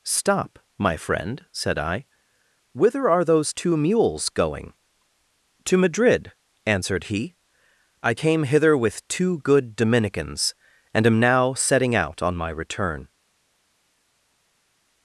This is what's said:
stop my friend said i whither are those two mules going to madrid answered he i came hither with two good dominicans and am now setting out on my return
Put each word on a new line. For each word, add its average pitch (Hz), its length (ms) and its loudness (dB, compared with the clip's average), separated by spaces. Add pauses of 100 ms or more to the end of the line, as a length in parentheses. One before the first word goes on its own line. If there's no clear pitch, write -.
stop - 540 -2 (220)
my 90 180 0
friend 92 540 -6
said - 260 -4
i 85 280 -4 (680)
whither 233 360 0
are 175 140 2
those 156 300 2
two 165 240 -2
mules 147 520 0
going 73 440 -4 (920)
to 185 120 2
madrid 185 540 2 (340)
answered 95 400 -2
he 113 300 -6 (680)
i 170 140 -2
came 160 320 0
hither 147 320 4
with 117 320 -2
two 180 300 -2
good 135 360 2
dominicans 104 800 0 (400)
and 110 100 2
am 113 140 6
now 127 340 4
setting 127 420 2
out 82 280 -2
on 87 140 -2
my 82 120 -6
return 80 600 -6 (2000)